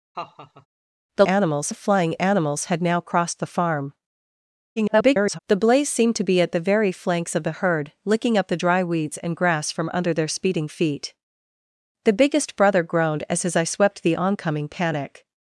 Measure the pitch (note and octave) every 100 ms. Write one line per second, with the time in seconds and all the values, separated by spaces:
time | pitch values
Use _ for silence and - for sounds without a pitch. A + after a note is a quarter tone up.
0 | _ - D#3+ - D3 A#3 _ _ _ _
1 | _ - F#3+ G3 F3+ C#3+ - - - G3
2 | E3 - F3+ G3+ D3+ D3 - E3+ F3 F3
3 | - F3+ E3+ - - - E3+ D3+ C#3 _
4 | _ _ _ _ _ _ _ - G#3 G#3+
5 | B3+ C#4 G3+ - - G#3 A3 C4 D4 -
6 | A#3 A3+ F#3+ F3+ E3+ F3 E3+ G#3 G#3 -
7 | G3 E3+ E3+ E3+ D#3+ D#3 F#3 D#3+ D3 _
8 | G3 A3 A#3+ G#3+ F#3 E3+ F3 F#3 F3 E3+
9 | D3+ - E3+ E3 F3+ D#3 D3+ - D#3+ F3+
10 | F3 D#3+ D#3 - F#3+ E3+ D3+ - E3 C#3
11 | - _ _ _ _ _ _ _ _ _
12 | - G3 C#4+ D4+ - - G3+ G3 E3 E3+
13 | D#3+ D3+ - E3+ F3+ E3+ E3 - G3+ -
14 | F3 D#3+ F#3 G3+ E3 D3+ D3 - E3+ D3+
15 | C3+ - _ _